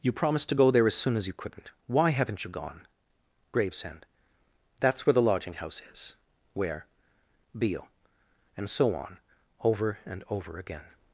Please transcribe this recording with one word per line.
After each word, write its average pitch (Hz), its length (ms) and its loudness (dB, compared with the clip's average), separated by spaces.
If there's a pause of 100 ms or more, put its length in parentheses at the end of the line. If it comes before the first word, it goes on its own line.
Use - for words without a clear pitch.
You 127 100 2
promised 151 380 0
to 143 60 0
go 131 180 8
there 117 160 6
as 104 80 4
soon 123 220 2
as 95 100 -2
you 92 60 -6
couldn't. - 380 -14 (160)
Why 151 240 2
haven't 123 320 -2
you 90 60 -10
gone? 76 380 -10 (640)
Gravesend. 92 540 -4 (760)
That's - 260 0
where 143 80 6
the 123 80 6
lodging 95 320 0
house - 280 -10 (100)
is - 240 -12 (380)
where 85 320 -4 (720)
Beale" 92 300 -2 (680)
And 101 120 -6
so 113 260 2
on, 71 220 -10 (440)
over 110 440 0
and 95 240 -10
over 85 280 -6
again. 80 280 -12 (280)